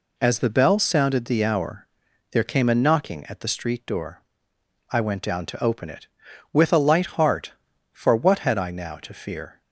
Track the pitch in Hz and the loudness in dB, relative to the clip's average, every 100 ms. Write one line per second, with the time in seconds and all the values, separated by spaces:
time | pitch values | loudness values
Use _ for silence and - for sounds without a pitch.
0 | _ _ 120 117 117 120 139 208 - 160 | _ _ 0 2 0 2 4 2 2 2
1 | 139 135 120 117 107 104 80 - _ _ | 0 -2 -2 -2 0 0 -4 -10 _ _
2 | _ _ _ 117 107 139 120 117 139 160 | _ _ _ -2 0 0 2 2 2 0
3 | - 78 - 104 - - 117 120 - 98 | -2 -12 -12 -8 -6 -4 -4 -6 -4 -6
4 | 80 - _ _ _ _ _ _ _ 120 | -6 -12 _ _ _ _ _ _ _ -2
5 | 107 98 - 87 85 - 120 113 80 78 | 0 -2 -2 -4 -6 -2 -2 -2 -10 -14
6 | - _ - - _ 147 165 165 143 165 | -20 _ -20 -20 _ 2 4 4 4 2
7 | 180 - 156 85 - _ _ _ _ - | 0 0 2 2 -6 _ _ _ _ -2
8 | - 117 165 196 135 107 90 90 85 78 | 2 4 4 2 0 -2 -2 -6 -8 -10
9 | - 107 - 80 76 _ _ | -14 -14 -10 -10 -10 _ _